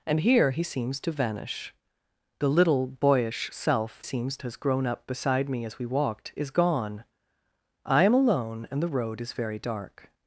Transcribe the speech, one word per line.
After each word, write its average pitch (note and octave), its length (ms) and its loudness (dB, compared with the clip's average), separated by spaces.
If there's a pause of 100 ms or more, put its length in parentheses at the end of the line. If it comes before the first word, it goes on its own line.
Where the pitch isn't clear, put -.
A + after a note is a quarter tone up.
And D#3 160 0
here F#3 300 4
he C3 120 -2
seems C3 380 -4
to E3+ 100 -4
vanish. A#2 600 -4 (680)
The C#3+ 100 2
little, D3 380 4
boyish C3 640 2
self A#2 520 -2
seems B2+ 420 -6
has B2 160 -8
grown C3 280 0
up A#2+ 200 -4
beside C3+ 420 0
me B2 160 -2
as A2 160 -10
we B2 60 -4
walked B2 500 -4
is C#3+ 140 -4
gone. A#2 540 0 (800)
I C#3+ 180 4
am G#3+ 100 6
alone B2 560 0
and C#3+ 140 -2
the F3 60 -2
road A#2 320 -2
is A#2 100 -8
very G#2+ 280 -4
dark. - 520 -8 (140)